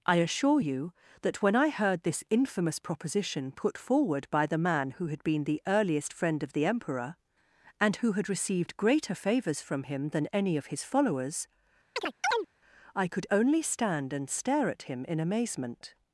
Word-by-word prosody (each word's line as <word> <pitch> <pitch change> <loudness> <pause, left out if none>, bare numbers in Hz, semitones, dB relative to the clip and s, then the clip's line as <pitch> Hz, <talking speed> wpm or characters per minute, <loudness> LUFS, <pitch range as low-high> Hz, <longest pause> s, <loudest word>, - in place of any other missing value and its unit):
I 180 - +5
assure 275 - +4
you 145 - -2 0.3
that 185 +1 -1
when 205 +3 +5
I 295 +4 +6
heard 195 - +1
this 170 - -1
infamous 215 - +1
proposition 160 -4 -3
put 210 +9 -3
forward 255 - +1
by 150 -1 +4
the 160 +2 -1
man 160 -5 +1
who 175 +6 -5
had 155 0 -7
been 155 -2 +1
the 150 +1 -1
earliest 190 -7 +2
friend 160 -4 0
of 150 -2 -6
the 150 0 +1
Emperor, 155 - -2 0.6
and 210 -2 +4
who 230 -3 +1
had 210 0 -2
received 185 -2 -1
greater 235 +1 +3
favours 195 - 0
from 140 -2 -4
him 140 +2 -4
than 150 -1 -1
any 195 -5 +1
of 140 -3 -3
his 150 -2 -5
followers, 165 - 0 1.5
I 190 -2 +1
could 185 +1 -5
only 250 +11 +5
stand 170 - -1
and 140 -1 -5
stare 270 - +1
at - - -7
him 130 -4 -7
in 165 +1 -3
amazement. 165 - -3
170 Hz, 175 wpm, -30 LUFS, 150-210 Hz, 1.5 s, I